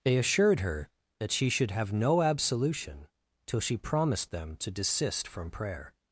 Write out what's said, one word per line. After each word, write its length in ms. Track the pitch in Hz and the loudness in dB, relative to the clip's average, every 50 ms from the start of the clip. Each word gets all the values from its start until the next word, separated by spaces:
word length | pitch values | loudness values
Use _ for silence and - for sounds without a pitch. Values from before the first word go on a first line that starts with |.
| _ | _
They 140 | 131 127 | 4 4
assured 440 | 127 120 - - 190 202 214 196 135 | 4 4 2 4 4 6 6 4 4
her 280 | 92 90 78 76 73 - _ _ _ _ _ _ | 2 -2 -2 -4 -6 -10 _ _ _ _ _ _
that 120 | - - | -4 -2
she 180 | - - 135 127 | 0 0 2 2
should 200 | - - 131 101 | 2 2 0 0
have 240 | 95 113 110 95 104 | 0 -2 -2 0 0
no 300 | 104 113 135 165 175 165 | 2 4 4 4 4 4
absolution 840 | 156 156 143 - - 131 117 131 151 156 - - 80 73 73 73 _ _ _ _ _ _ _ _ | 2 2 2 0 0 0 0 0 0 -2 -4 -8 -10 -12 -14 -16 _ _ _ _ _ _ _ _
till 140 | - - 113 | -4 -2 -2
she 160 | - - 120 | 0 0 -2
promised 560 | 110 - - - 151 160 156 113 - - _ | -4 -2 -2 0 2 2 2 0 -2 -4 _
them 240 | - 87 80 80 80 | -8 -8 -8 -8 -8
to 140 | - - - | -8 -8 -6
desist 560 | 95 101 98 - - - 156 107 - - - | -4 -4 -2 -2 0 0 -2 -2 -2 -4 -8
from 240 | - - 95 85 85 | -8 -8 -8 -8 -8
prayer. 440 | - - 107 101 90 73 73 73 _ _ _ _ | -6 -6 -6 -6 -6 -8 -12 -16 _ _ _ _